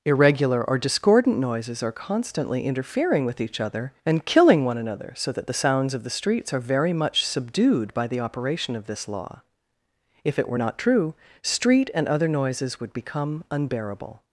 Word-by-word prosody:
Irregular 145 -4 +4
or 130 0 +1
discordant 215 - +4
noises 120 -2 -3
are 115 - -2
constantly 160 - -4
interfering 135 - 0
with 125 +1 -4
each 115 -1 -5
other 110 +4 -5
and 160 -1 +1
killing 315 - +7
one 120 -1 -1
another 110 -3 -8
so - - -3
that - - -7
the 130 - -5
sounds 135 -1 +1
of 130 -4 -6
the 125 - -9
streets 215 - -2
are 135 - -1
very 135 +7 +1
much 155 -3 +1
subdued 130 - +1
by 120 0 -2
the 125 0 -4
operation 125 +3 -4
of 110 -2 -10
this 105 -1 -7
law. 100 -3 -10 0.8
If - - -1
it - - -1
were 120 - -2
not 115 -3 -2
true, 215 -11 +2 0.3
street 265 - +3
and 155 -3 0
other 155 +2 +1
noises 135 -3 -2
would 120 - -10
become 150 +5 -6
unbearable. 125 -9 -6
135 Hz, 180 wpm, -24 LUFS, 120-160 Hz, 0.8 s, killing